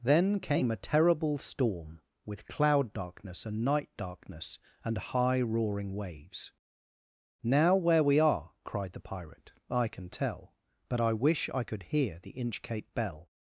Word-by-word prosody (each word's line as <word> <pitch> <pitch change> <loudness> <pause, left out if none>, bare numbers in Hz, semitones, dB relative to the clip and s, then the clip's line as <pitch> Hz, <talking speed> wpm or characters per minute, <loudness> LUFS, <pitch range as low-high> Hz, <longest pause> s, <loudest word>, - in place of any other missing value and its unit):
Then 175 +10 +5
came 145 -9 +1
a - - 0
terrible 155 +1 +3
storm 85 - -2 0.2
with 105 -2 -9
cloud 145 -6 +3
darkness 90 0 -7
and 110 +1 -3
night 145 +2 +1
darkness 90 -2 -7 0.3
and 115 0 -1
high 125 +3 +2
roaring 105 -4 -1
waves, 90 -4 -7 0.9
"Now 150 +10 +5
where 170 -4 +5
we 145 +1 +6
are," 155 -1 +3
cried 100 -3 -4
the - - -11
pirate, 90 -5 -11 0.2
"I 120 -1 +2
can 90 -4 -11
tell, - - -4 0.3
but 120 -1 -1
I 115 -1 +4
wish 145 +8 +2
I 130 -2 -1
could 110 -4 -7
hear 130 - 0
the 90 - -13
Inchcape 115 -3 -5
bell." 85 - -4
115 Hz, 150 wpm, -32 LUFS, 95-145 Hz, 0.9 s, we